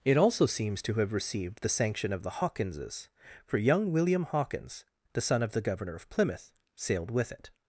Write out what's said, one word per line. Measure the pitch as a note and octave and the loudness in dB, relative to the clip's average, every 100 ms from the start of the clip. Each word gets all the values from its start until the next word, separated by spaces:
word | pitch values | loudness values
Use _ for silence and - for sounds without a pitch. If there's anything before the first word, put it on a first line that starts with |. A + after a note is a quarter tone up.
It | C3+ C3+ | 4 6
also | G#3 - | 6 6
seems | D3 - G#2+ G2 | 2 4 -2 -2
to | - | -2
have | A2 G#2 | 0 0
received | G#2+ - G#2 F2+ A2 | 0 -2 -4 -6 -4
the | A2 | -4
sanction | - A2 G#2 G2+ | 0 0 0 -2
of | F#2+ | -2
the | F#2+ - | -6 -4
Hawkinses, | F3+ - G2 D2 A#1+ - - _ - - _ | -4 -2 -4 -4 -10 -12 -16 _ -20 -20 _
for | G#2+ | 2
young | A2 F3 G#3+ | 4 4 2
William | D#3+ F3 F3+ | 2 2 2
Hawkins, | E3 D3+ C3+ - - - _ _ _ | 0 -2 -2 -6 -10 -18 _ _ _
the | - | -4
son | - B2+ | 0 0
of | A2+ | 0
the | A2+ | -2
Governor | G#2 F#2+ F#2 E2 | -2 -4 -6 -10
of | - | -6
Plymouth, | - F3+ E2 - _ _ - | 0 0 0 -12 _ _ -12
sailed | - F2+ G2+ | -2 -2 0
with | A#2 A#2 | -2 -2
it. | - - _ | -6 -16 _